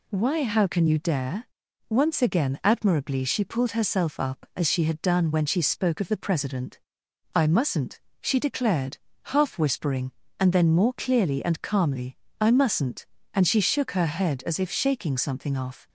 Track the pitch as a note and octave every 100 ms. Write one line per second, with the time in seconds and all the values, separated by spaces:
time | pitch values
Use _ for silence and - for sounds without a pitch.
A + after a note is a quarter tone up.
0 | _ F#3+ A#3 D#4+ B3 G#3+ F#3+ F3 D#3+ D#3
1 | E3+ C#3 B2+ F#3+ - _ _ _ _ A3
2 | D#4 - A3+ F3 C3+ C3+ G3 A#3 G3+ D#3+
3 | - C3+ C3 - G3+ A#3 B3 A3+ G#3+ F#3+
4 | E3 - C3+ C3 - - E3 - D#3 D#3+
5 | F3+ F3 E3 D#3 D3 F#3 D3+ - F3+ D#3
6 | F#3+ G#3 - E3+ C3+ B2+ B2+ - _ _
7 | _ _ _ F3 D#3 F3+ C#4+ - C3 -
8 | _ _ - C4 C#4+ - B3 D#3 C3 -
9 | - - - C#4+ D4 - D3+ - D3 C3
10 | B2+ _ - - F#3 F3+ E3+ E3 A3 -
11 | - B3+ F3 C#3 F3 E3 - G#3 D#3+ B2+
12 | B2 - - _ A3 B3 C4+ - C3+ -
13 | - - - - F#3 A3 - - C#4 F#3+
14 | E3 D#3+ F#3 C3+ - E3 F#3 - C4+ C4+
15 | D3+ C3 - C3 D3 C3+ C3 - _